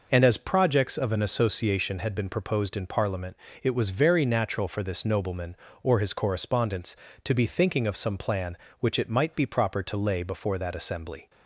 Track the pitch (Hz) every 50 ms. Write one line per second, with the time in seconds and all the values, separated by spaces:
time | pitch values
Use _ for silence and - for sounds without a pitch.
0 | _ _ 139 127 127 127 113 - _ - - 190 190 170 135 139 131 - - -
1 | 135 110 110 107 107 98 - - 120 110 - - 113 104 98 95 - - 98 90
2 | 90 - 98 104 98 95 - 107 95 - 110 107 104 98 - 101 92 - - -
3 | 107 101 95 92 92 92 - _ - - - - - 131 117 123 113 98 95 95
4 | 143 165 180 170 147 123 117 113 113 - - - 101 90 - 110 98 92 87 -
5 | - 110 107 104 92 92 90 90 87 85 87 _ - - - - - 131 123 101
6 | 104 98 - - - 101 92 87 - - 127 123 117 107 95 90 87 - - -
7 | - - - - _ - 131 120 120 107 - - 180 185 - 143 117 107 98 -
8 | - 110 98 95 - - 107 95 92 87 87 - - - - _ - 117 - -
9 | - - 113 123 151 160 _ - 143 - - - 110 95 - 98 95 - - 104
10 | 101 104 95 90 87 92 95 - - 107 95 90 92 90 87 82 - - 92 82
11 | 82 80 73 76 - _ _ _ _